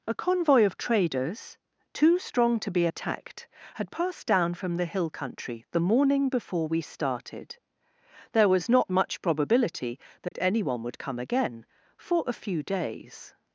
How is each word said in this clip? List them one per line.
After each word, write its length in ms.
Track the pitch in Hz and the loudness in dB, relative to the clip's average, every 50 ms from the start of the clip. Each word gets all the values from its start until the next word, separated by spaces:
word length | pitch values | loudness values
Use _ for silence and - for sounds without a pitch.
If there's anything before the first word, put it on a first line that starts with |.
| _ | _
A 80 | - - | -6 -6
convoy 500 | - - 359 370 359 330 - 277 247 214 | -2 0 0 0 2 4 6 6 6 6
of 120 | 196 - | 4 2
traders, 800 | - - - 233 214 185 160 151 131 127 147 208 - - - - _ _ _ _ _ _ _ _ | -4 -4 0 2 2 2 2 0 0 -2 -2 -4 -6 -14 -20 -20 _ _ _ _ _ _ _ _
too 240 | - 294 330 339 | 4 4 6 6
strong 420 | 359 - - - 254 240 240 240 220 | 4 0 -2 2 2 2 4 2 0
to 100 | - 196 | -2 -2
be 160 | 175 175 170 | 0 2 0
attacked, 640 | 165 - - - 185 - - _ - - - - _ _ - - - - | 0 0 -2 -6 -6 -6 -6 _ -18 -18 -18 -20 _ _ -20 -20 -18 -8
had 160 | - 208 180 | -8 -8 -8
passed 360 | - - 349 370 339 - - | -2 -4 -4 -4 -4 -8 0
down 260 | - 208 185 175 170 | 2 2 2 2 0
from 220 | 175 - - 180 175 | -2 -4 -4 -4 -2
the 100 | 170 180 | -2 -2
hill 240 | 160 - 196 175 160 | -2 -2 -2 -4 -4
country 560 | - - 147 123 - - - - 117 113 - _ | -4 -6 -8 -8 -8 -10 -10 -10 -10 -10 -12 _
the 100 | - 170 | -2 0
morning 480 | 170 185 214 262 285 269 277 277 277 262 | 2 2 2 4 4 2 2 2 0 0
before 400 | 262 240 - - - 170 160 151 | 0 -2 -4 -2 -4 -2 -2 0
we 140 | 160 165 | -2 -2
started. 760 | 156 - - - 156 135 127 117 - - - 117 - _ - _ _ _ _ _ _ _ _ _ _ _ - - - _ | -2 -6 -8 -4 -2 -2 -2 -4 -8 -12 -12 -12 -12 _ -18 _ _ _ _ _ _ _ _ _ _ _ -20 -20 -20 _
There 160 | - 226 214 190 | 2 4 6 6
was 200 | 185 185 175 - | 4 4 4 4
not 220 | 240 254 - - | 4 4 4 4
much 320 | 185 185 - _ - - | 2 0 2 _ -4 -4
probability 760 | - 175 156 147 143 156 220 262 247 - - - 131 120 120 _ - - - _ | -2 0 0 0 2 2 2 2 2 0 -4 -4 -6 -6 -6 _ -14 -20 -20 _
that 160 | - 180 - - | -12 -10 -6 -2
anyone 440 | 180 185 202 226 190 147 123 117 | -2 0 0 0 0 0 -2 -2
would 160 | 113 120 - _ | -4 -8 -8 _
come 200 | - 147 127 120 | -8 -6 -6 -6
again, 460 | 123 - 233 262 247 135 120 113 - _ _ _ _ _ _ | -4 -2 -2 -2 -2 -2 -6 -10 -18 _ _ _ _ _ _
for 280 | _ - - 339 339 - | _ -6 -2 -2 -2 -2
a 80 | - 233 | -2 -6
few 280 | - - 208 180 156 | -6 -6 -4 -4 -4
days." 760 | 143 - 196 185 156 113 113 - - 120 - - - - _ _ _ _ | -2 -4 -4 -4 -4 -4 -6 -10 -14 -16 -18 -20 -20 -20 _ _ _ _